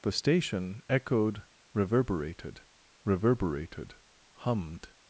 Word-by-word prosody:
The 105 - +1
station 110 - +1
echoed 110 -5 +2 0.3
reverberated 100 - 0 0.4
reverberated 95 - 0 0.4
hummed. 95 -9 -4
105 Hz, 70 wpm, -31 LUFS, 90-120 Hz, 0.4 s, echoed